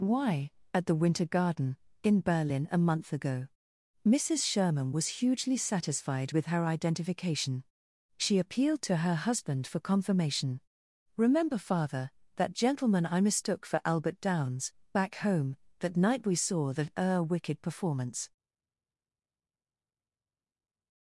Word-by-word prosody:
"Why, 200 - +1 0.2
at 180 -2 +1
the 175 - +4
Winter 170 +2 +2
Garden, 160 -7 0 0.2
in 210 -2 +5
Berlin 155 -5 0
a 180 - +1
month 165 -2 +1
ago!" 135 -3 -3 0.5
Missus 285 +6 +4
Sherman 160 - +2
was 155 - -1
hugely 255 +1 +2
satisfied 145 - -2
with 160 -1 0
her 170 0 +1
identification. 160 -4 -2 0.5
She 200 -2 +3
appealed 260 - +1
to 185 -3 +1
her 175 +1 +1
husband 155 - -1
for 175 - -5
confirmation. 165 -9 +1 0.6
"Remember, 265 +5 +4
father, 150 -8 -2 0.2
that 180 -1 0
gentleman 235 -6 +2
I 175 +2 0
mistook 200 -1 +2
for 160 - 0
Albert 165 +3 -1
Downs, 140 -9 -1 0.2
back 195 -1 0
home, 155 -10 0 0.2
that 175 0 -3
night 225 +6 +3
we 185 -4 +2
saw 155 -5 +1
that 150 +2 -3
er 185 -1 +2
wicked 160 -3 -2
performance?" 145 - -4
170 Hz, 125 wpm, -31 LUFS, 150-195 Hz, 0.6 s, in